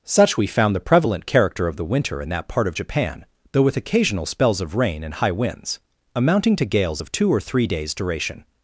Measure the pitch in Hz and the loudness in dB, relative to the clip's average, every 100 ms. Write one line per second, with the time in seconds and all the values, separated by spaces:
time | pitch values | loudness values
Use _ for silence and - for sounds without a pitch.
0 | - - - - 101 - 107 95 - 175 | -4 2 2 2 0 2 2 0 4 4
1 | 147 90 - 131 95 - 87 78 85 131 | 4 -4 2 2 2 0 -4 -2 -4 -2
2 | - 71 71 87 - - 98 82 - 151 | -2 -6 -4 -6 -4 -2 -2 -4 -6 -4
3 | 95 - - _ _ 135 135 120 - 226 | -4 -8 -18 _ _ 2 2 0 0 0
4 | 196 98 78 - 127 92 82 104 120 78 | 2 -2 -6 0 2 2 -2 0 -2 -2
5 | 78 76 110 90 117 - - - _ _ | -8 -2 -2 0 -2 -4 -10 -12 _ _
6 | _ 123 135 196 226 208 110 104 87 76 | _ 0 2 4 2 2 2 2 2 -2
7 | 78 - 208 113 - 131 107 85 78 - | -8 0 2 2 0 0 0 -2 -4 -4
8 | 92 80 - - - _ | -4 -2 -4 -10 -18 _